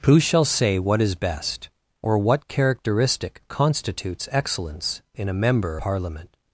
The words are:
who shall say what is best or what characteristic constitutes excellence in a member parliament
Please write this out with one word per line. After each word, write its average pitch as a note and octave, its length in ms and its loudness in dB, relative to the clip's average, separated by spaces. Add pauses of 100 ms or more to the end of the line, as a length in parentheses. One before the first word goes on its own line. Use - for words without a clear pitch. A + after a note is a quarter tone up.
who C#3+ 140 8
shall D#3+ 260 2
say G2+ 340 2
what G2 200 2
is G#2 140 2
best - 560 -6 (320)
or A2 160 0
what A2 300 0
characteristic B2 1000 -2
constitutes - 840 -2
excellence - 720 -6 (100)
in G2 160 -6
a F#2+ 40 -4
member G2 440 0
parliament F2+ 580 -6 (200)